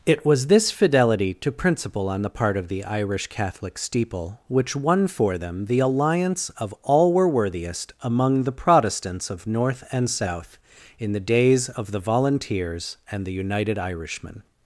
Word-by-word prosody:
It 155 -2 +2
was 145 -3 +4
this 215 +3 +6
fidelity 120 - +3
to 145 - -3
principle 140 - -1
on 95 +1 -3
the 100 - -3
part 105 -3 -1
of 90 -3 -6
the 95 0 -5
Irish 100 -2 -3
Catholic - - -7
steeple 100 -4 -4
which 130 0 0
won 175 +7 +3
for 105 - 0
them 90 +3 -8
the 125 - +1
alliance 160 +8 +1
of 110 -3 -7
all 160 +6 +5
were 185 0 +5
worthiest 90 - -2
among 130 +1 +2
the 135 - -2
Protestants 125 - +2
of 90 -4 -10
north 125 +4 -1
and 125 -2 0
south 100 -9 -4 0.4
in 105 -2 -5
the 105 - -2
days 125 +5 +4
of 120 -5 -9
the 105 - -3
Volunteers 105 -7 -1
and 100 -2 -6
the 95 - -6
United 100 +3 -2
Irishmen. 90 -5 -8
115 Hz, 170 wpm, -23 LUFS, 95-135 Hz, 0.4 s, this